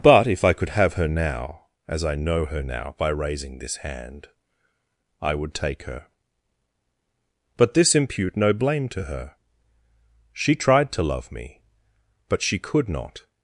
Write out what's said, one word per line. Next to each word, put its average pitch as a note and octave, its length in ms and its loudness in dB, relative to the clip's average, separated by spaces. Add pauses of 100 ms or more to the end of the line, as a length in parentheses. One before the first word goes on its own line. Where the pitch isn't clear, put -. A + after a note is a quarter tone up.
But A#2+ 220 10
if G#2 180 0
I F2+ 100 6
could E2+ 160 -2
have F#2+ 260 2
her E2 140 0
now D2+ 580 -4 (220)
as E2 160 -4
I D2+ 120 -2
know E2 300 -2
her D2 180 -6
now B1+ 340 -8
by D#2 120 0
raising D2 480 -6
this B1+ 200 -12
hand, C2+ 500 -12 (920)
I D2+ 120 -2
would D2+ 200 -4
take - 300 -6
her. - 240 -12 (1500)
But A#2+ 160 4
this E3 220 4
impute A2+ 420 0
no G#2 160 4
blame C3+ 360 -2
to - 140 -8
her. C2+ 320 -10 (960)
She - 240 0
tried C#3 380 4
to F2 100 -2
love C2+ 280 -4
me, A#1 300 -14 (680)
but - 120 0
she - 160 -2
could C#3+ 300 0
not." C#2+ 360 -8 (200)